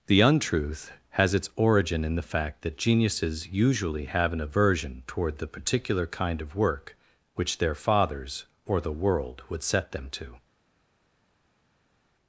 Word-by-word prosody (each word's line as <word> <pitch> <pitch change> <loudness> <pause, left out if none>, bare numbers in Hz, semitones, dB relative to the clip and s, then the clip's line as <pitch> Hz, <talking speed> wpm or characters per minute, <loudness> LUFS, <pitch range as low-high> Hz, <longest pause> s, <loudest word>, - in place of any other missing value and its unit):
The 100 0 +8
untruth 85 - +3 0.2
has 95 0 +4
its 95 0 -1
origin 100 -8 +3
in 80 +1 -2
the 85 - -1
fact 75 -1 -4
that 80 -1 -6
geniuses 105 -9 +1
usually 95 - +1
have 85 +5 +1
an 85 - -4
aversion 75 -5 +1
toward 80 -3 -4
the - - -6
particular 100 -8 -1
kind 85 -2 -3
of 75 -1 -11
work - - -1 0.4
which - - -1
their 80 -3 0
fathers 75 - 0 0.2
or - - +1
the 75 - -5
world 75 -7 -1
would - - -6
set - - +1
them 65 - -8
to. - - -10
85 Hz, 145 wpm, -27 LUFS, 75-100 Hz, 0.4 s, The